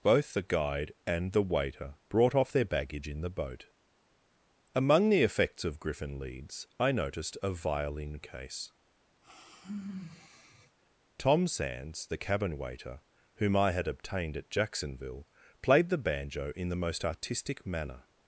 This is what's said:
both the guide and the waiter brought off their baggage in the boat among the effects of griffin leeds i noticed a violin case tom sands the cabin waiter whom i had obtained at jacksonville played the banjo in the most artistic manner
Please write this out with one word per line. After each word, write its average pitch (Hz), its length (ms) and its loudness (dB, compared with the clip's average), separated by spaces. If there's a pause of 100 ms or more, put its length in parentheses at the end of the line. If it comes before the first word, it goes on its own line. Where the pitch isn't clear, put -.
both 123 320 4
the 101 80 0
guide 76 520 0 (120)
and 87 260 0
the 104 120 6
waiter 71 520 0 (140)
brought 120 240 6
off 135 180 2
their 127 140 2
baggage 73 420 -2
in 73 140 -6
the 87 80 -4
boat 71 380 -6 (1040)
among 190 360 6
the 196 120 6
effects - 420 2
of 73 160 -2
griffin 71 380 -4
leeds 65 480 -10 (140)
i 131 120 2
noticed 82 520 -2
a 98 80 0
violin 73 680 -2
case - 540 -14 (2500)
tom 160 280 4
sands 69 600 -6
the 80 100 -4
cabin 101 400 0
waiter 64 460 -10 (320)
whom 101 200 2
i 98 180 4
had 87 140 0
obtained 78 500 -4
at 71 140 -8
jacksonville 67 760 -4 (340)
played 160 300 6
the 180 80 0
banjo 71 580 -2
in 90 140 -2
the 87 120 -2
most 85 220 -2
artistic - 640 -6
manner 76 420 -6 (200)